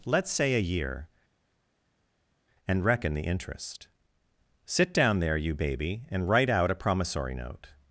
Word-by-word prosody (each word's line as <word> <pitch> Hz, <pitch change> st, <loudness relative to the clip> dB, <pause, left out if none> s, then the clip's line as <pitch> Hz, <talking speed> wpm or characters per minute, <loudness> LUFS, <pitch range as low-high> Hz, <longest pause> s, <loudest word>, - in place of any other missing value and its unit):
"Let's 190 Hz, -, +1 dB
say 140 Hz, -4 st, +2 dB
a -, -, +4 dB
year, 80 Hz, -, -4 dB, 1.6 s
and 95 Hz, -1 st, 0 dB
reckon 115 Hz, -9 st, +2 dB
the 75 Hz, -, -4 dB
interest. 85 Hz, +3 st, -7 dB, 0.8 s
Sit 180 Hz, +1 st, +2 dB
down 105 Hz, -, +4 dB
there, 80 Hz, -2 st, +1 dB
you 80 Hz, +1 st, -2 dB
baby, 75 Hz, -, -4 dB
and 95 Hz, -2 st, -3 dB
write 120 Hz, +5 st, +5 dB
out 90 Hz, -5 st, +3 dB
a -, -, -5 dB
promissory 85 Hz, -8 st, -2 dB
note." 60 Hz, +5 st, -12 dB
90 Hz, 145 wpm, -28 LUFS, 75-110 Hz, 1.6 s, write